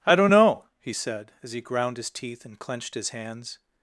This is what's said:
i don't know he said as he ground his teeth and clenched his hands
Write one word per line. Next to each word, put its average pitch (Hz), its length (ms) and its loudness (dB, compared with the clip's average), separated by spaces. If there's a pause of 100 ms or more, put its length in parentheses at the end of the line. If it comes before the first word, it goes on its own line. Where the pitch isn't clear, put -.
i 165 100 8
don't 196 160 4
know 208 360 6 (140)
he 120 140 -10
said 107 400 -8 (100)
as 117 100 -14
he 120 80 -8
ground 123 360 -2
his 117 140 -10
teeth 120 340 -12
and 107 140 -20
clenched - 360 -10
his 107 160 -6
hands 113 480 -12 (240)